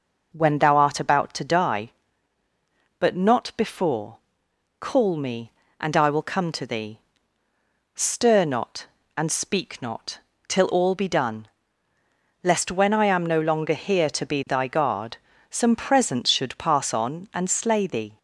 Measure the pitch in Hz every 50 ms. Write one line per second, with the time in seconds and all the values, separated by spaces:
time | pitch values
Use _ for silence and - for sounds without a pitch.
0 | _ _ _ _ _ _ - 156 160 151 147 143 156 147 147 147 143 143 - -
1 | 147 - 147 143 - - - - 151 131 165 175 180 143 113 101 107 120 _ _
2 | _ _ _ _ _ _ _ _ _ _ _ _ _ _ _ _ _ _ _ _
3 | 180 165 - 175 185 214 233 - - - _ - 220 - - - 190 160 127 107
4 | 104 107 113 _ _ _ _ _ _ _ _ _ _ _ _ _ - - - 277
5 | 226 196 170 151 139 127 120 117 117 110 _ _ _ _ _ _ - 156 147 165
6 | 151 147 143 156 - - - 196 180 165 151 - 143 117 123 110 107 107 110 _
7 | _ _ _ _ _ _ _ _ _ _ _ _ _ _ _ _ _ _ _ -
8 | - - - - - 240 220 202 175 151 131 117 - _ _ - - _ _ _
9 | _ _ _ - 160 156 - - - _ - 190 131 _ - - 139 117 113 -
10 | _ - - - _ _ _ _ _ - - 190 190 - - 180 180 185 190 180
11 | 202 180 175 156 135 117 110 110 107 _ _ _ _ _ _ _ _ _ _ _
12 | _ _ _ _ _ _ _ _ - 180 165 - - - 185 180 196 202 214 214
13 | 214 202 185 175 170 165 165 160 156 160 156 156 156 151 156 - - - 196 180
14 | 160 143 - - 147 - 151 143 131 - 139 131 131 127 - 160 147 127 104 98
15 | 110 117 - - _ _ _ _ _ _ - - 247 233 233 - - - 277 269
16 | 233 - 139 120 - - - - 139 120 - - - 165 151 139 135 - - 113
17 | 113 127 147 170 190 _ - 180 180 180 - - - 226 220 214 196 175 - 117
18 | 110 104 107 _